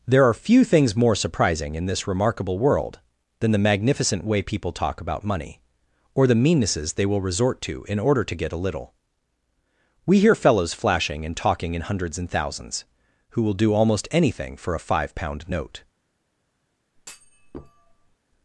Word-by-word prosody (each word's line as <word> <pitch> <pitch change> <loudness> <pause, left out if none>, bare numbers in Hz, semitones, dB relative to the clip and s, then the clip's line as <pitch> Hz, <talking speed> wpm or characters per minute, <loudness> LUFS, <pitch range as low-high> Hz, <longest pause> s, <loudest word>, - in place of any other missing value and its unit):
There 135 +2 +7
are 115 - +4
few 240 - +5
things 150 - +4
more 120 -2 +4
surprising 75 -4 -1
in 85 +3 -5
this 95 +1 -3
remarkable 100 -1 -1
world - - 0 0.4
than 115 - +1
the 105 0 +3
magnificent 120 +5 +1
way 105 -2 0
people - - -6
talk - - -4
about - - -7
money, - - -6 0.5
or 135 - +5
the 125 -2 +5
meannesses 110 - +2
they 100 - 0
will 100 0 0
resort 95 +7 -1
to 65 - -8
in 105 +1 -4
order 125 -2 +2
to - - -6
get 80 0 -6
a 80 - -6
little. 90 -10 -6 1.1
We 195 +3 +6
hear 220 0 +7
fellows 85 - +3
flashing 75 +2 -1
and 85 - -8
talking 85 -1 -1
in 85 - -5
hundreds 90 -2 -5
and 90 -1 -7
thousands, - - -5 0.5
who 120 - -2
will 105 -2 0
do 110 +1 +2
almost 110 -1 +2
anything 130 - 0
for - - -5
a - - -9
five - - -3
pound 75 +2 -8
note. - - -7
105 Hz, 165 wpm, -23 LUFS, 90-120 Hz, 1.1 s, There